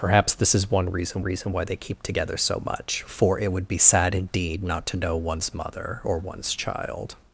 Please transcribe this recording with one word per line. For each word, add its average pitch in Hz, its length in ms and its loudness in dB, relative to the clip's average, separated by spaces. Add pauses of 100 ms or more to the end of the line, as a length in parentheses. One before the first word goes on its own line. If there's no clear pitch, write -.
Perhaps 101 320 6
this - 220 2
is 98 160 2
one 92 180 2
reason 92 320 -4
reason 92 300 -2
why 90 140 -2
they 92 100 -4
keep - 300 -8
together - 320 -2
so - 280 0
much, - 440 -4
for 95 320 2
it 101 120 2
would 92 140 -2
be 90 120 -2
sad 90 360 6
indeed 92 480 -2
not 82 240 -4
to - 100 -4
know 87 200 0
one's 82 360 -2
mother - 520 -6
or 87 160 0
one's - 340 -6
child. - 640 -6 (180)